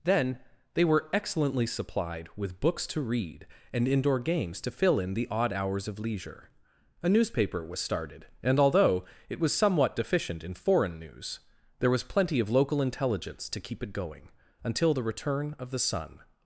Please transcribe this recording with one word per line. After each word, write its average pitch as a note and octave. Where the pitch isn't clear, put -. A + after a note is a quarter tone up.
Then C3+
they F3
were D#3
excellently C#3+
supplied E2+
with F#2+
books F3
to -
read A2
and A#2+
indoor C3+
games A#2+
to A#2+
fill E3+
in F#2
the A#2
odd A2
hours G2
of G#2
leisure. G2+
A F3
newspaper A#2+
was E2+
started, D#2+
and C3
although C#3
it -
was D#3+
somewhat F3
deficient A#2
in F2+
foreign G2+
news, C2+
there B2+
was B2
plenty E3+
of G#2
local C#3
intelligence B2
to -
keep -
it G2+
going D2+
until D3+
the C3+
return C#3+
of B2
the B2+
sun. D2+